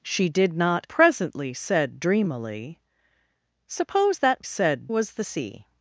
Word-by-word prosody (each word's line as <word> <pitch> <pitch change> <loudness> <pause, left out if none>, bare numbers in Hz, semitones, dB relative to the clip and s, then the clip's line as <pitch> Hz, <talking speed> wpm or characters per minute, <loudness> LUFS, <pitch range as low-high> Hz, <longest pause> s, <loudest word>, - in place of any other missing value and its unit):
She 185 -3 0
did 190 +2 +2
not 175 +1 0
presently 180 - +3
said 135 0 -1
dreamily, 155 - -2 0.9
"Suppose 395 +1 0
that 260 -1 +2
said - - -1
was 225 -2 -2
the 215 - -5
sea." 205 - -8
180 Hz, 125 wpm, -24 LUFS, 150-225 Hz, 0.9 s, presently